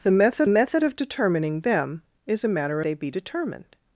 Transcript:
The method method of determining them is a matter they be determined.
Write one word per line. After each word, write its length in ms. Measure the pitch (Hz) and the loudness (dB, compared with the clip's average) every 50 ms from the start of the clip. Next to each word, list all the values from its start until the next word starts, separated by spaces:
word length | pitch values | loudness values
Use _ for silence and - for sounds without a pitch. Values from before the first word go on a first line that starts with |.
| _ | _
The 80 | 196 | 4
method 380 | 190 190 202 233 - - 302 | 4 6 4 4 4 2 2
method 360 | 202 202 214 254 262 - 320 | 4 4 4 2 2 2 0
of 140 | 311 294 262 | 0 0 -2
determining 640 | - 277 - - - 233 190 170 160 156 156 156 156 | -4 -8 -6 -2 0 0 2 2 0 0 -2 -4 -2
them 420 | 160 240 220 165 135 135 151 165 _ _ _ _ _ | -2 0 0 0 0 -4 -8 -12 _ _ _ _ _
is 160 | - 214 214 | -4 -4 -2
a 60 | - 220 | 0 -2
matter 320 | 196 156 143 143 151 151 | 0 0 -2 -2 -2 -2
they 120 | 156 156 156 | -2 -4 -4
be 160 | 147 156 143 | -4 -6 -6
determined. 680 | 135 190 190 - - 339 339 226 - - - _ _ _ _ _ _ | -6 -8 _ -6 -8 -6 -6 -6 -8 -12 -16 _ _ _ _ _ _